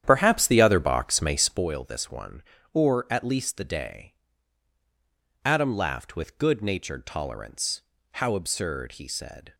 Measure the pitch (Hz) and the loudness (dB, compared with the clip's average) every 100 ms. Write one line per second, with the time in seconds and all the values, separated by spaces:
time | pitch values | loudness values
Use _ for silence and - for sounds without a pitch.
0 | - 135 208 - - 117 110 95 69 64 | 6 6 6 2 4 6 8 6 2 0
1 | - - 78 71 - - 87 71 64 58 | 0 -2 0 0 0 0 -4 -4 -8 -10
2 | - 60 50 50 - - _ 160 151 123 | -10 -10 -12 -16 -20 -20 _ 2 4 2
3 | - 120 120 131 - - 80 80 62 - | 0 -4 0 -2 -2 -8 -6 -4 -6 -12
4 | - _ _ _ _ _ _ _ _ _ | -20 _ _ _ _ _ _ _ _ _
5 | _ _ _ _ - 151 139 101 85 62 | _ _ _ _ 0 2 2 0 -2 -4
6 | - - 80 _ 156 120 104 92 - 67 | -8 -8 -10 _ 0 0 -2 -4 -6 -12
7 | - 80 71 53 53 - - - _ _ | -8 -8 -8 -8 -14 -8 -6 -8 _ _
8 | _ - 123 101 82 - 90 69 64 - | _ -4 -2 -2 -2 -4 -4 -4 -8 -12
9 | 67 - 62 - 71 | -10 -10 -10 -16 -20